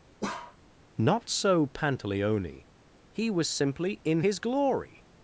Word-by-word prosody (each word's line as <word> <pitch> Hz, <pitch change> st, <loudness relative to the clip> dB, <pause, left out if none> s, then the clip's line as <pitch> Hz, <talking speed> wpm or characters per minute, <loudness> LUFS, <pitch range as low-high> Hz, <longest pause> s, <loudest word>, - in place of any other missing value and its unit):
Not -, -, +2 dB
so 180 Hz, -, +4 dB
Pantaleone, 100 Hz, -, -2 dB, 0.5 s
he 220 Hz, +2 st, -2 dB
was 165 Hz, -7 st, +1 dB
simply 155 Hz, +8 st, -1 dB
in 160 Hz, +1 st, +2 dB
his 195 Hz, +3 st, +2 dB
glory! 260 Hz, +6 st, -1 dB
160 Hz, 105 wpm, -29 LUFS, -, 0.5 s, so